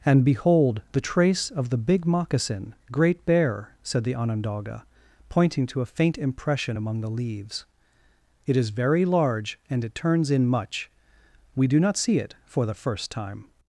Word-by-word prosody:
"And 135 -3 +6
behold 140 -3 +4
the 135 - +1
trace 180 +4 +2
of 130 -3 -4
the 130 - 0
big 170 - +1
moccasin, 135 - -1 0.2
Great 165 +6 +2
Bear," 150 - +1
said 125 -3 -1
the 125 +2 -2
Onondaga, 110 -1 -5 0.5
pointing 165 -6 +2
to 130 +1 -4
a 120 - -7
faint 165 0 +2
impression 135 -2 -2
among 110 +1 -4
the 110 - -5
leaves. 110 -3 -6 0.8
"It 135 - +1
is 120 -4 +2
very 135 - +2
large, 140 - +1
and 125 -3 -1
it 110 -1 -8
turns 165 -2 +1
in 130 -3 +3
much. 125 -5 -2 0.6
We 130 0 +3
do 150 +4 +5
not 200 +1 +2
see 225 -4 +3
it - - -6
for 130 -6 -1
the 110 - -4
first 105 +1 -5
time." 105 -1 -10
130 Hz, 170 wpm, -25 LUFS, 110-160 Hz, 0.8 s, And